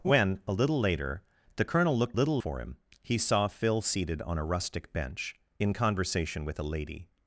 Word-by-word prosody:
When, 100 -9 +5
a 100 - 0
little 135 +9 +3
later, 80 - 0 0.3
the - - +3
colonel 165 -5 +4
looked 120 0 0
little 140 +4 +2
for 80 - -4
him, - - -10 0.3
he 120 - 0
saw 105 -2 +4
Phil 110 +2 +1
seated 90 -6 -1
on 85 -1 -3
a 75 - -2
rustic 90 +2 -3
bench, - - -5 0.2
in 100 -1 +2
conversation 95 -7 0
with 75 0 -6
a - - -3
lady. 75 +3 -6
95 Hz, 190 wpm, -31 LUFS, 80-115 Hz, 0.3 s, When